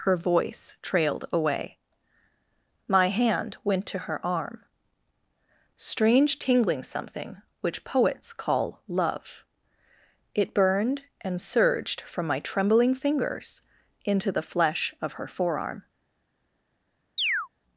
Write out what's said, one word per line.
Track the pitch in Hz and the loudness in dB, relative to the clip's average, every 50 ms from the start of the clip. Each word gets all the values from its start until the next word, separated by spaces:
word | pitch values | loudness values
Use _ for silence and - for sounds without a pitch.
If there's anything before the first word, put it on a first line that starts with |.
| - | 2
Her | 196 185 | 2 0
voice | 170 170 180 175 170 - - - - - - - _ | 2 2 2 2 2 2 0 -6 -6 -8 -8 -8 _
trailed | - - - 175 160 151 - - - - | -8 -2 0 2 2 0 -2 -4 -6 -2
away. | - 170 156 151 143 - - - - _ _ _ _ _ _ _ _ _ _ _ _ _ _ _ _ _ _ _ _ _ _ | -2 0 0 0 0 -2 -4 -8 -12 _ _ _ _ _ _ _ _ _ _ _ _ _ _ _ _ _ _ _ _ _ _
My | - 190 185 185 180 | 2 4 4 4 4
hand | 180 208 247 233 185 160 - - - - _ | 2 2 2 2 2 0 -2 -8 -12 -4 _
went | 202 196 180 202 | 0 0 0 0
to | - - 180 | -4 -6 -6
her | - - 160 - - | -4 -4 -6 -4 -2
arm. | 180 180 165 147 - - - _ _ _ _ _ _ _ _ _ _ _ _ _ _ _ _ _ _ _ _ _ _ _ | -2 -2 -2 -4 -6 -10 -16 _ _ _ _ _ _ _ _ _ _ _ _ _ _ _ _ _ _ _ _ _ _ _
Strange | _ - - - - 220 220 233 262 285 285 - - | _ -6 -6 0 2 4 4 6 6 4 4 2 -2
tingling | - - 247 254 220 190 156 131 - | 0 2 4 4 4 2 0 -2 -4
something | - - - - - - - - - - - _ _ _ _ | -6 -6 -8 -8 -8 -10 -10 -10 -10 -14 -16 _ _ _ _
which | - 175 165 - _ | -4 -4 -4 -4 _
poets | - - 269 233 - - - - - - | 0 2 4 4 4 2 -2 -8 -8 -8
call | - - - 143 123 117 85 - _ _ | -6 -2 0 2 2 0 -2 -6 _ _
love! | - 175 185 175 - - - _ - - - _ _ _ _ _ _ _ _ _ _ _ _ _ _ _ _ _ _ _ | -4 -2 0 0 -2 -4 -6 _ -14 -20 -20 _ _ _ _ _ _ _ _ _ _ _ _ _ _ _ _ _ _ _
It | 208 202 208 _ | -2 -2 0 _
burned | 208 190 190 190 196 214 247 277 269 - _ _ _ | 2 2 4 4 2 0 0 -2 -4 -8 _ _ _
and | - 190 180 175 | -6 -6 -4 -4
surged | - - - 247 202 160 - - 214 - - - | -4 0 2 4 4 4 2 0 -4 -6 -6 -6
from | - - - - 170 | -8 -8 -6 -4 -2
my | 160 135 151 | -2 -2 -2
trembling | - - - 196 190 208 220 233 240 254 262 | -4 -4 -2 0 2 4 4 6 6 4 2
fingers | 262 - 285 302 285 - - - - - - - - _ _ _ _ _ _ _ _ _ | 0 0 0 0 0 0 -2 -4 -6 -8 -10 -10 -10 _ _ _ _ _ _ _ _ _
into | 208 202 196 - 214 | 0 0 0 0 0
the | - 156 | -2 -2
flesh | 156 - - 175 170 151 156 - - - - _ | -6 -2 0 2 2 2 2 -2 -4 -6 -6 _
of | - 147 - | -8 -8 -6
her | - - | -8 -10
forearm. | - - - 180 175 156 - - - - - _ _ _ _ _ _ _ _ _ _ _ _ _ _ _ _ _ _ _ _ _ _ _ _ _ _ _ - - - 1077 1077 1077 1047 _ _ _ _ _ | -10 -4 -2 -2 -2 0 -2 -4 -6 -8 -10 _ _ _ _ _ _ _ _ _ _ _ _ _ _ _ _ _ _ _ _ _ _ _ _ _ _ _ -2 0 0 0 -2 -4 -8 _ _ _ _ _